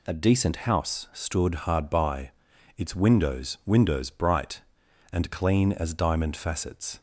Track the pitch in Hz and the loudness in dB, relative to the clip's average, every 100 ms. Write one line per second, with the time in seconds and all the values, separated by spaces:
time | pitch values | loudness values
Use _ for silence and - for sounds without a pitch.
0 | - 82 107 123 87 80 - 92 - - | -6 0 4 4 2 -2 0 0 -2 -10
1 | - - - 92 90 82 - 82 76 85 | -12 -12 -4 0 0 0 -2 -2 0 0
2 | 76 69 67 _ _ _ - - 85 90 | 0 -4 -10 _ _ _ -20 -10 -8 2
3 | 104 117 73 65 65 - - 110 92 69 | 4 4 2 -4 -10 -10 2 4 4 0
4 | 65 - 85 82 - - _ _ _ _ | -4 -2 0 0 -2 -16 _ _ _ _
5 | _ 90 82 - 92 98 98 - 82 82 | _ -4 -4 -2 2 4 2 0 -4 0
6 | 82 80 80 76 85 78 - - - - | 0 2 -2 -4 -6 -6 -10 -12 -14 -14